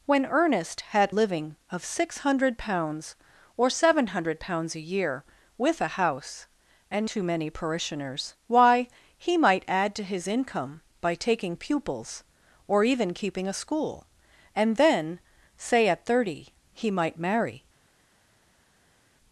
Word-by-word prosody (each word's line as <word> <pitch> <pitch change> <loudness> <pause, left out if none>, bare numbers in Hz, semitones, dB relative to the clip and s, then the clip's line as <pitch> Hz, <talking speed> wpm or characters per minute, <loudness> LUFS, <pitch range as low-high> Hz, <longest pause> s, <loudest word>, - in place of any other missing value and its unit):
When 280 -1 +4
Ernest 260 - +2
had 200 -2 +2
living 175 -7 -1
of 180 -1 -7
six 340 0 -3
hundred 270 -3 +2
pounds 160 -7 -4 0.4
or 245 +2 +5
seven 295 0 +4
hundred 165 -5 -3
pounds 165 -2 -4
a 160 - -9
year 180 +4 -3 0.3
with 320 +7 +1
a - - -2
house, - - -2 0.4
and 210 +3 -2
too 220 -2 -3
many 170 -3 -2
parishioners, 155 -4 -5
why, 245 +1 +7 0.3
he 350 0 0
might 190 - +5
add 195 +2 +1
to 215 - -5
his 190 -2 -5
income 195 - -4 0.2
by 170 -1 0
taking 205 -2 -1
pupils, 290 - -5 0.5
or 205 +1 +4
even 225 -7 +2
keeping 190 -1 -5
a 195 - -4
school, 305 +10 -4 0.5
and 220 +2 +2
then, 180 - +4 0.4
say 230 -4 +3
at 170 - +1
thirty, 245 +1 0 0.2
he 225 -4 -3
might 165 -4 -1
marry. 195 +7 -1
200 Hz, 135 wpm, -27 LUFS, 170-245 Hz, 0.5 s, why